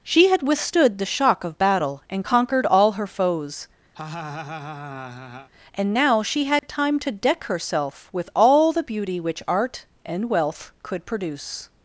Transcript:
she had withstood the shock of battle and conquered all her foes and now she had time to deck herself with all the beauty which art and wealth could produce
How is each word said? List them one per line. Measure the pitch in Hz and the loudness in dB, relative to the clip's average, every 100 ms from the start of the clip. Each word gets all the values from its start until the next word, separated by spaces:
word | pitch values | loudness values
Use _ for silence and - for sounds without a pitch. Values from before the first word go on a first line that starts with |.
she | - 320 381 | 2 4 6
had | 370 | 4
withstood | 262 302 - 349 269 196 | 2 -2 0 2 2 2
the | |
shock | 196 - 269 185 | -6 0 2 2
of | 175 160 | -4 0
battle | 196 190 143 139 - | 2 2 -2 -6 -8
and | 190 | -8
conquered | 185 247 247 262 | 2 2 2 0
all | 233 190 214 | 4 4 4
her | 202 202 | 2 -8
foes | - 180 170 147 - - _ _ - 156 165 151 147 151 156 147 147 143 135 127 123 127 123 135 _ - | 0 0 0 -6 -12 -16 _ _ -14 -12 -10 -8 -10 -10 -12 -12 -12 -12 -12 -12 -14 -16 -18 -20 _ -12
and | - 202 | -2 0
now | 220 285 220 | 2 4 2
she | 214 302 277 | 0 -2 0
had | 294 - | 0 -2
time | - 285 294 | -2 0 0
to | 285 | -2
deck | 202 247 330 | 0 0 0
herself | - 175 - 165 143 - - | -2 -6 -2 -2 -2 -8 -8
with | 180 170 | -6 -4
all | - 233 285 320 | 4 6 8 6
the | 320 | 2
beauty | - 214 196 180 | -2 -4 -4 -2
which | 165 160 - | -4 -4 -2
art | 180 247 - - _ | 0 -2 -6 -20 _
and | - 175 226 | -8 -4 0
wealth | 190 151 - - _ | 0 0 -4 -18 _
could | - 180 | -8 -8
produce | - 220 175 143 - - - _ | -6 -6 -6 -8 -12 -14 -16 _